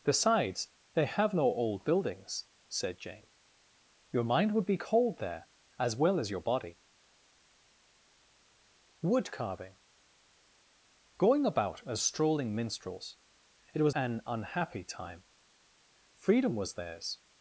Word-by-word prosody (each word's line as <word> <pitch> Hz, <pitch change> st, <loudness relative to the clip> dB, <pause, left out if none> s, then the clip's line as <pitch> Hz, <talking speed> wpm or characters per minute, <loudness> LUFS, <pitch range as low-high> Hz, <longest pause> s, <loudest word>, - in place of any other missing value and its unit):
Besides, 185 Hz, +11 st, +3 dB, 0.2 s
they -, -, +4 dB
have 210 Hz, 0 st, +1 dB
no 165 Hz, -5 st, +3 dB
old 110 Hz, -5 st, +1 dB
buildings," 150 Hz, -, -1 dB, 0.2 s
said -, -, -3 dB
Jane," -, -, -13 dB, 0.8 s
Your 120 Hz, -2 st, +1 dB
mind 195 Hz, -, +3 dB
would 220 Hz, -3 st, +3 dB
be 195 Hz, 0 st, +2 dB
cold 230 Hz, +4 st, +2 dB
there -, -, -7 dB, 0.3 s
as 120 Hz, -3 st, 0 dB
well 170 Hz, -, +4 dB
as 105 Hz, -9 st, -3 dB
your 95 Hz, -2 st, -4 dB
body"). 115 Hz, -8 st, -2 dB, 2.2 s
Wood 245 Hz, +10 st, +2 dB
carving, -, -, -7 dB, 1.4 s
Going 285 Hz, +1 st, +6 dB
about 220 Hz, -, 0 dB
as 110 Hz, -, -2 dB
strolling 150 Hz, -5 st, +2 dB
minstrels. 115 Hz, -1 st, -6 dB, 0.6 s
It 155 Hz, -, +3 dB
was 150 Hz, -1 st, +4 dB
an 125 Hz, -6 st, -1 dB
unhappy 120 Hz, -, -4 dB
time. 90 Hz, 0 st, -11 dB, 0.9 s
Freedom 245 Hz, -, +3 dB
was 100 Hz, -4 st, -4 dB
theirs. 85 Hz, -1 st, -7 dB
140 Hz, 115 wpm, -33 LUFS, -, 2.2 s, Going